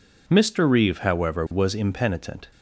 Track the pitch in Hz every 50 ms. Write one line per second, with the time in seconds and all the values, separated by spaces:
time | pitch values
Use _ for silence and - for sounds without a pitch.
0 | _ _ _ _ _ _ 170 202 214 214 - - 175 143 127 120 110 95 82 -
1 | - 98 90 85 85 82 78 85 80 - 85 95 98 95 104 107 104 101 95 -
2 | 127 110 90 82 - - - - - - _ _